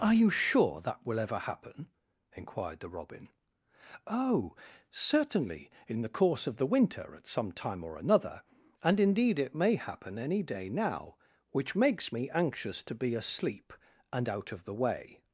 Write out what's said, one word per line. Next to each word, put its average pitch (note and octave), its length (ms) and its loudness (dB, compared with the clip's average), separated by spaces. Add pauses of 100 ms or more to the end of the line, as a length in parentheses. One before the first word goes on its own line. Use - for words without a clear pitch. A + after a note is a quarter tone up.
"Are A3 140 6
you A3+ 160 8
sure A2+ 500 4
that - 240 -4
will A2+ 140 0
ever A2 180 -2
happen?" - 500 -8 (460)
inquired E2+ 460 -8
the F2+ 100 -10
Robin. E2+ 400 -12 (800)
"Oh! A3 480 0 (340)
certainly, D3+ 800 0 (180)
in A#2 140 -2
the A2+ 80 -4
course F3 380 2
of B2 100 -6
the C3 80 2
winter, D3+ 480 2
at D#2 140 -16
some G#2+ 240 -2
time F#2+ 320 -6
or D#2+ 140 -8
another; C3 440 2 (400)
and, F#3+ 180 4
indeed, G3+ 380 4
it C3+ 160 -2
may F#3+ 220 2
happen F#2+ 420 -8
any D#3 240 -2
day G2 280 -6
now, A2+ 480 -4 (340)
which C3+ 240 -2
makes A3 400 2
me B2 160 -2
anxious D3+ 540 -2
to A#2 120 -6
be A#2+ 180 0
asleep - 600 -6 (360)
and B2 200 -2
out G2+ 240 -6
of F2 100 -12
the G2 100 -8
way." G#2 480 -4 (120)